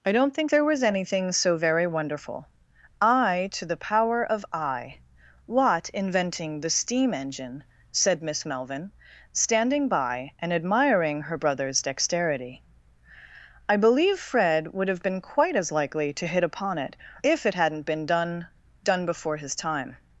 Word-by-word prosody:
I 195 - +2
don't 270 +4 +4
think 310 +1 -1
there 295 0 +5
was 305 -2 +2
anything 190 -4 0
so 180 -2 +4
very 165 +1 +2
wonderful 155 -4 -5 0.5
i 220 -7 +4
to 190 - -6
the 170 -2 -5
power 225 +2 +2
of 215 -1 -2
i 135 - -5 0.5
Watt 240 -8 +2
inventing 180 -5 -3
the 165 - -4
steam 245 +9 +2
engine," 135 0 -9 0.3
said 170 +6 +3
Miss 150 -1 -4
Melvin, 135 +8 -7 0.4
standing 255 +5 +3
by 125 - -2
and 170 +1 -4
admiring 175 - +2
her 165 +2 -6
brother's 135 -3 +1
dexterity;" 135 -3 -2 1.1
I 205 - +5
believe 290 - +5
Fred 165 - +1
would 195 +3 -3
have 185 -3 -2
been 190 -1 -3
quite 300 - +1
as 170 -6 0
likely 150 0 -1
to 175 - -5
hit 180 +1 +1
upon 190 +3 -3
it, - - -6 0.3
if 290 -1 +2
it 205 - +2
hadn't 155 -4 0
been 155 -1 -3
done 170 +1 -1 0.4
done 185 -3 +1
before 155 -2 -3
his 140 -2 -5
time." 155 -5 -4
175 Hz, 155 wpm, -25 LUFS, 155-215 Hz, 1.1 s, there